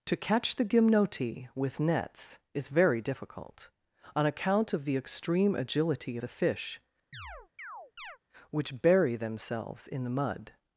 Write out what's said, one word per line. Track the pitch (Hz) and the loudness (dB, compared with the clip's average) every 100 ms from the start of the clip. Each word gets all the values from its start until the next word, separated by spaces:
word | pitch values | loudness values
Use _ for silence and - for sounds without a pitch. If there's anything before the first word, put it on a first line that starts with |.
| - | -2
To | 170 | -4
catch | - 226 - | 2 0 0
the | - | -2
gymnoti | 214 233 226 214 202 - 120 - 123 | 2 6 6 6 4 0 -4 -6 -10
with | - 135 - | -4 -4 0
nets | 156 151 87 - - - _ | 0 2 -2 -10 -16 -16 _
is | 143 127 | -8 0
very | 143 180 117 | 4 4 4
difficult, | 113 131 - - - - - _ _ _ - | -2 -6 -8 -12 -12 -16 -20 _ _ _ -6
on | - | 0
account | 151 143 190 202 214 | 0 0 2 2 2
of | 175 | -2
the | 143 135 | 0 -2
extreme | - - - 175 202 | -2 -8 0 4 4
agility | - 123 143 165 135 - 120 | 2 0 0 2 0 -2 -6
the | 120 | -8
fish, | - 170 110 - - _ _ _ - 1077 622 427 - - 855 571 - 906 554 _ - - | 0 0 0 -8 -12 _ _ _ -16 -14 -16 -20 -18 -14 -14 -16 -16 -16 -18 _ -20 -6
which | 151 - 127 | -4 -4 2
bury | 165 190 147 | 6 6 4
themselves | 117 113 110 - 117 - - - | 0 -4 -6 -6 -6 -6 -12 -8
in | 135 | -6
the | 123 | -2
mud. | 127 139 87 113 _ _ | -2 -2 -4 -10 _ _